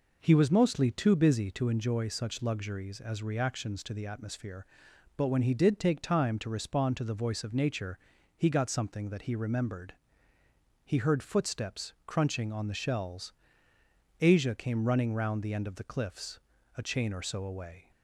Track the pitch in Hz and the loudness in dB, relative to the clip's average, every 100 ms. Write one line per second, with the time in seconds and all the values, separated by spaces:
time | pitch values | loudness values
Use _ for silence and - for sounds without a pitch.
0 | _ _ - 156 139 196 240 - 127 - | _ _ 6 8 8 6 4 4 2 4
1 | 208 180 160 120 98 - 120 113 117 117 | 4 6 6 4 0 -2 0 0 0 -2
2 | 110 - 113 - 120 107 104 98 98 98 | -2 -4 -6 -2 -2 -2 -4 -6 -8 -10
3 | 113 104 110 110 127 - 113 98 - 107 | -8 -6 -4 -2 -2 -2 -6 -6 -6 -8
4 | 104 104 101 - 104 92 - - - - | -8 -10 -12 -12 -12 -14 -16 -20 -20 -20
5 | _ - 139 131 123 120 185 208 180 151 | _ -4 0 2 2 4 4 4 0 0
6 | - 170 127 110 113 110 - 143 131 127 | 0 0 2 -2 -4 -6 -2 0 0 0
7 | 113 104 117 113 110 123 147 - 92 92 | -4 -2 -2 -4 -4 0 0 -2 -8 -10
8 | _ _ _ _ 165 143 123 - 107 104 | _ _ _ _ 2 2 0 -2 -2 -4
9 | 104 98 - 113 110 120 120 95 92 - | -6 -6 -4 -2 0 0 -2 -4 -12 -20
10 | _ _ _ _ _ _ _ _ - 147 | _ _ _ _ _ _ _ _ -2 0
11 | 135 143 - 208 - - 101 - - _ | 2 0 0 -2 0 -6 -6 -8 -14 _
12 | - - 151 - 107 107 104 101 - 117 | -4 0 0 0 -4 -4 -4 -4 -2 -2
13 | 92 90 - _ _ _ _ _ _ _ | -4 -10 -14 _ _ _ _ _ _ _
14 | _ _ 160 180 135 110 127 113 110 123 | _ _ 6 6 4 -4 -2 0 2 2
15 | 120 110 110 107 107 104 101 92 - - | 2 0 0 -2 -2 -4 -4 -8 -8 -4
16 | 101 - - - _ _ _ - - 131 | -4 -6 -14 -14 _ _ _ -10 -4 -2
17 | 113 92 - 101 98 95 85 85 _ _ | -2 -2 -6 -6 -6 -8 -10 -14 _ _